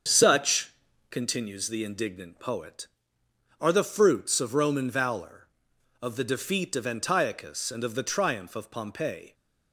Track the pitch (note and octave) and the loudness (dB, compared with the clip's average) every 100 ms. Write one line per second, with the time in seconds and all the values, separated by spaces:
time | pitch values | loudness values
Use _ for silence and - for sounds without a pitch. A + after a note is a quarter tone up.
0 | - - G#3+ C#3 - - - _ _ _ | 2 6 6 6 2 0 -2 _ _ _
1 | _ C3+ A#2+ B2 G#2+ G2 F#2+ A2+ G#2+ G2+ | _ -6 -4 -4 -6 -8 -6 -4 -6 -4
2 | A2 F#2 F2 E2+ - G#2+ D#2+ - - _ | -6 -6 -16 -10 -6 -6 -8 -16 -18 _
3 | _ _ _ _ _ _ D3+ F#3 - - | _ _ _ _ _ _ 2 4 2 6
4 | G#3 A2+ - - B2 C#3 D3 C#3+ B2+ C3 | 6 6 0 -2 2 2 2 2 0 0
5 | B2+ G#2+ D#2+ G2+ _ _ _ _ _ _ | 0 -2 -8 -18 _ _ _ _ _ _
6 | B2 A#2 B2 B2+ - G3 F3 C3 A#2+ A2+ | -6 -4 -2 -2 0 -2 0 -2 -2 -4
7 | - F#3 C3+ - D#2 D2 - A#2 A#2+ A2 | 0 2 2 -2 -10 -8 -8 -4 -2 -2
8 | A#2+ - F#3 A2+ F2+ A2+ - A#2 G#2 - | -2 0 0 0 -6 -10 -8 -8 -8 -4
9 | D3+ E2+ F2 _ _ _ _ | -6 -6 -14 _ _ _ _